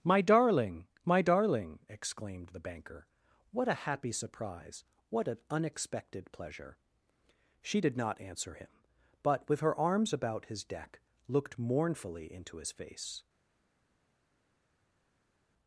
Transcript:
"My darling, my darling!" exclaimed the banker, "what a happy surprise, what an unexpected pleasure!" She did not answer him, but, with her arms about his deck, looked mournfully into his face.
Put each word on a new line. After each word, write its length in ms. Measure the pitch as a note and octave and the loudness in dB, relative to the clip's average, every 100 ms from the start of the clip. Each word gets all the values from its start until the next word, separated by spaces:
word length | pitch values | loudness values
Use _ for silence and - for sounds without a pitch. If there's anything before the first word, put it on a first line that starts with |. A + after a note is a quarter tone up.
"My 180 | E3+ G3 | 6 6
darling, 640 | F#3 A3 B3 E3 G#2 E2 - _ | 8 8 8 4 2 -4 -14 _
my 160 | - F3+ | 4 6
darling!" 640 | F3+ F3+ G#3+ B2+ E2+ D#2 - | 6 4 4 0 -2 -12 -16
exclaimed 640 | G#2+ - - G#2 F#2 E2+ | -10 -10 -8 -10 -10 -10
the 160 | F2+ | -10
banker, 400 | F2+ E2 - - - _ _ _ _ | -10 -10 -14 -16 -18 _ _ _ _
"what 160 | A3 B3+ | -2 0
a 180 | F3 | 0
happy 260 | D#3 C#3 B2 | -2 -2 -4
surprise, 720 | - A2 - G#2+ E2+ D#2 - _ _ _ | -4 -8 -8 -8 -8 -14 -18 _ _ _
what 160 | A3+ G#3+ | -2 -2
an 120 | A#2 _ | -6 _
unexpected 800 | D3+ D#3+ - - A#2 - G2 F2 | -2 -2 -4 -6 -6 -6 -12 -12
pleasure!" 480 | - D#2+ - C#2 - _ _ _ _ _ _ _ _ | -12 -12 -10 -16 -18 _ _ _ _ _ _ _ _
She 200 | - G#3 | -2 0
did 180 | D#3+ A#2+ | 2 0
not 240 | A2+ G2+ | -2 -4
answer 320 | F#2+ F2+ F#2 | -8 -10 -10
him, 180 | - F#2+ _ _ _ _ _ | -12 -18 _ _ _ _ _
but, 240 | D3 C3+ - | 0 0 0
with 100 | D3 | 2
her 180 | D#3 D3 | 2 2
arms 360 | E3 G3+ A3 | 2 2 2
about 320 | C#3+ A#2+ A2 - | 0 -2 -4 -8
his 180 | G#2 | -10
deck, 380 | - F2 D2+ - _ _ - | -8 -10 -10 -20 _ _ 0
looked 300 | C3+ C#3+ - | 0 0 -6
mournfully 760 | A#2+ C3 E3+ D#3 F#2 E2+ D#2+ | 0 2 2 -2 -6 -10 -12
into 260 | F2 - E2 | -14 -14 -10
his 140 | C#2+ | -10
face. 520 | - D#2 - - - _ _ _ _ _ _ _ _ _ _ _ _ _ _ _ _ _ _ _ _ _ _ _ _ | -10 -14 -12 -12 -14 _ _ _ _ _ _ _ _ _ _ _ _ _ _ _ _ _ _ _ _ _ _ _ _